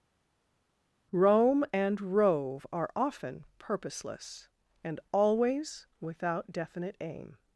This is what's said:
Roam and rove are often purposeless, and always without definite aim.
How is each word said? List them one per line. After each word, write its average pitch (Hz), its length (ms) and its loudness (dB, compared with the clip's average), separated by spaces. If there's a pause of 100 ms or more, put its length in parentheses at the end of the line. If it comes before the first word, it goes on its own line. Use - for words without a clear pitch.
(1120)
Roam 226 600 6
and 196 280 0
rove 180 720 2
are 165 220 -2
often 160 500 -4 (140)
purposeless, - 920 -10 (340)
and 160 160 -6 (140)
always 233 760 0 (140)
without 170 500 -6
definite 175 500 -8
aim. - 360 -12 (180)